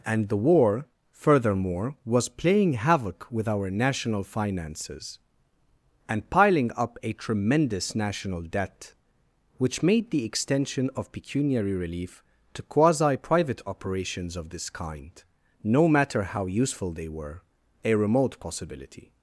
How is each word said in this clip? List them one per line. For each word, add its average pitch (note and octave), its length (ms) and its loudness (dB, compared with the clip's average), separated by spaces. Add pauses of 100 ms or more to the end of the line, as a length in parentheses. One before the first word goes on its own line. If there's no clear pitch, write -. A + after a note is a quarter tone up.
And A2 240 -2
the G#2 80 0
war, B2 500 4 (240)
furthermore, G#2 840 2 (100)
was A#2 240 2
playing F#3 440 2
havoc A#2+ 560 0
with A2 180 -2
our G2+ 220 -2
national A2 540 0
finances F2 960 -6 (880)
and A2 200 -4
piling E3+ 460 6
up A#2 280 -2
a A2+ 100 -4
tremendous A2 840 0
national G2+ 460 -4
debt, F#2 520 -6 (640)
which - 260 0
made G#3+ 280 2
the C3+ 140 0
extension C3+ 680 -2
of - 160 -6
pecuniary B2 640 -2
relief F2 500 -6 (300)
to - 100 -10
quasi D3+ 520 4
private D3+ 540 0
operations F#2+ 680 -6
of E2 120 -10
this F2 200 -12
kind, D#2 540 -12 (400)
no C3+ 260 4
matter C#3+ 340 2
how G2 240 -4
useful G2 460 -2
they E2 160 -8
were, D#2 340 -10 (400)
a A2+ 120 4
remote A2+ 440 2
possibility. C#2+ 720 -12 (120)